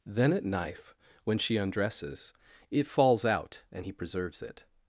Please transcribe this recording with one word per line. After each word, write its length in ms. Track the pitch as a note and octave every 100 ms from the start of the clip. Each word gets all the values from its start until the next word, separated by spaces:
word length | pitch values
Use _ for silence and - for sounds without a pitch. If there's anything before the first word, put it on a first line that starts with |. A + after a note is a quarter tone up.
Then 280 | - G#2 C3+
at 120 | F#3
knife 500 | G2 F#2+ D#2+ - - _ _ _
when 140 | - G#2+
she 200 | - A2
undresses, 760 | G2 G2+ G#2 - C#2+ C2+ - _ _ - _
it 180 | D3 C#3+
falls 380 | - C3+ A#2
out 360 | A#2 G2 - - _
and 160 | F#2
he 80 | F#2+
preserves 500 | G2 E2+ F#2 F2+ -
it. 240 | A#2 - _ _